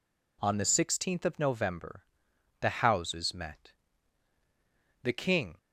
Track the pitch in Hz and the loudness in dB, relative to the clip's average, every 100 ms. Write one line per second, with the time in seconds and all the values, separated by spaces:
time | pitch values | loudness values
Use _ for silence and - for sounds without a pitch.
0 | _ _ _ _ 104 101 98 - 165 - | _ _ _ _ 0 2 2 2 2 0
1 | - 180 180 - 143 117 101 85 80 - | -2 -2 -2 0 0 2 -2 -2 -10 -14
2 | _ _ _ _ _ _ 110 - 120 98 | _ _ _ _ _ _ -2 4 4 4
3 | 85 85 85 90 78 - - _ _ _ | 0 -6 -6 -6 -10 -12 -20 _ _ _
4 | _ _ _ _ _ _ _ _ _ _ | _ _ _ _ _ _ _ _ _ _
5 | 120 - 180 180 98 - _ | -2 -2 2 0 0 -12 _